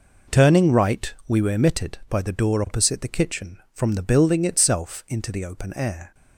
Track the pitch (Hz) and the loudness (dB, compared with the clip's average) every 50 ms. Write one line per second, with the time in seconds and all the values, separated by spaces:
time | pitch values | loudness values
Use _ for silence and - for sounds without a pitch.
0 | _ _ _ - _ - - 135 135 143 160 180 185 165 123 117 101 98 - - | _ _ _ -20 _ 0 4 6 6 6 6 6 4 4 4 4 2 2 0 -4
1 | - - - - - - 113 113 104 101 101 104 139 165 - - 92 80 - - | -8 -14 -14 -16 -6 -2 0 0 2 0 0 2 2 2 2 0 -8 -8 -10 -14
2 | - - - 101 92 104 92 101 113 107 107 107 104 - - 113 - - 127 - | -10 -4 -4 -4 -2 -4 -4 -2 0 0 0 0 -2 -4 -2 -2 -2 -2 -2 -4
3 | - 127 - - 165 - - - 98 87 92 - _ _ _ - 127 113 104 98 | -10 -8 -2 -2 -2 -2 -2 -12 -12 -14 -16 -20 _ _ _ -4 -2 -2 -2 -2
4 | 90 92 120 139 160 160 170 165 170 180 - - - - 117 85 82 - - - | 0 2 4 4 4 4 2 0 -2 -2 0 0 2 2 2 0 -2 -10 -14 -18
5 | _ _ 127 113 - - 98 101 92 87 92 - 104 95 - - 135 117 87 82 | _ _ -8 -6 -6 -6 -8 -8 -8 -8 -10 -10 -10 -10 -6 -6 -6 -6 -6 -8
6 | 85 - _ _ _ _ _ | -14 -20 _ _ _ _ _